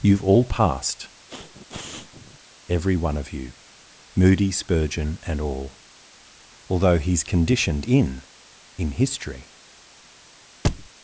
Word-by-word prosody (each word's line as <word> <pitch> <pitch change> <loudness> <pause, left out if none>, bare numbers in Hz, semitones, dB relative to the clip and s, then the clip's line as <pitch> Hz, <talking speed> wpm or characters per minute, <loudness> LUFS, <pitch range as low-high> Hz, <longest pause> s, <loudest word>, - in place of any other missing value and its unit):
You've 100 -1 +5
all 95 +6 +6
passed, - - -1 1.6
every 90 +2 +1
one 80 -3 -2
of 70 - -8
you, 65 -2 -10 0.6
Moody 95 +1 +5
Spurgeon 80 -3 -1
and 75 -3 -4
all, 70 -2 -7 0.9
although 90 -2 +4
he's 90 +1 +1
conditioned 85 -4 +1
in 70 - +2 0.5
in 80 -5 -3
history. 65 - -3
85 Hz, 90 wpm, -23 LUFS, 75-95 Hz, 1.6 s, all